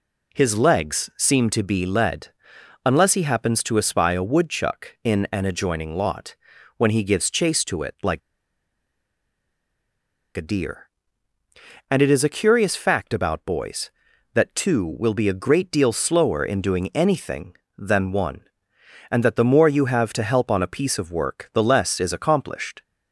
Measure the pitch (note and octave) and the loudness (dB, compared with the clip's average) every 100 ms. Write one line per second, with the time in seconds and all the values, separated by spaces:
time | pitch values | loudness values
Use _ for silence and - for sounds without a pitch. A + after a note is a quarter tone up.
0 | _ _ _ - C3 G#2 D3 B2 D#2 - | _ _ _ 0 0 4 2 2 -2 -6
1 | - - - C3+ A2+ A2+ G2 F#2+ F2+ G2+ | -8 -4 0 2 2 0 -2 -2 0 0
2 | G2+ D2+ - _ _ - - - B2 C#3 | 0 -4 -14 _ _ -20 -20 -4 2 4
3 | G3 G3 D3 A#2 A#2 A2+ - A2 - - | 4 2 0 -2 0 -2 0 0 0 0
4 | E2+ F2+ F#2+ D#3 E3 - - - - _ | 2 0 0 0 0 -4 -4 -6 -16 _
5 | A#2+ G2+ G2+ G#2 F#2+ F2+ F#2+ E2 D#2 E2 | 0 0 0 -2 -4 -2 -4 -4 -4 -2
6 | G2 - - - _ - - _ A2 A2+ | -2 -4 -12 -20 _ -20 -20 _ 2 2
7 | G2 F#2 - - E3+ D#3+ - E2 C#2+ _ | 0 0 0 -2 -2 -2 -4 -6 -8 _
8 | G2 E2+ _ _ _ _ _ _ _ _ | -4 -4 _ _ _ _ _ _ _ _
9 | _ _ _ _ _ _ _ _ _ _ | _ _ _ _ _ _ _ _ _ _
10 | _ _ _ - D#2+ G#2 E2 - - _ | _ _ _ -12 -4 -4 -4 -10 -18 _
11 | _ _ _ _ _ - - - _ C3+ | _ _ _ _ _ -20 -20 -20 _ 2
12 | C#3 C#3+ D3 - G#3+ A#3+ G3 - - C#3+ | 4 4 2 0 2 4 2 -2 -2 -2
13 | - A2+ F2 D#2 - D#2+ G1+ - - _ | -2 -2 -2 -4 -4 -6 -6 -10 -12 _
14 | _ _ _ A#2 G#2+ - G3+ C#3 E2+ C2+ | _ _ _ 0 0 -2 0 0 -2 -2
15 | A2+ G#2 G2+ F#2 A#2+ E3 F#3 D3+ C3 - | -2 0 0 -2 2 2 2 2 2 0
16 | - E3+ C#3+ D2+ C2+ G2 G2 F#2 F#2+ - | 0 2 2 0 -2 -2 0 0 -2 0
17 | F#3+ F3 - C2+ F2 _ _ - F#2+ G2+ | 0 0 -4 -10 -10 _ _ -16 -2 0
18 | F#2+ G2 E2+ - _ _ _ _ - - | 0 -2 -2 -6 _ _ _ _ -20 -20
19 | - A#2+ A#2 A#2 A#2+ C#3+ D#3+ C#3+ C3 B2 | -2 0 2 2 4 6 6 4 0 0
20 | A2+ - G#2 B2+ A#2+ G2 F2+ - - - | 0 -2 0 0 0 0 -2 -4 -4 -4
21 | E2+ E2+ C#2 - - A2+ A2 C3 F2 - | -4 -4 -4 -6 -4 0 4 2 2 -4
22 | F2+ E2+ - D3+ - - - - _ _ | -4 -2 0 0 -2 -10 -10 -12 _ _
23 | _ | _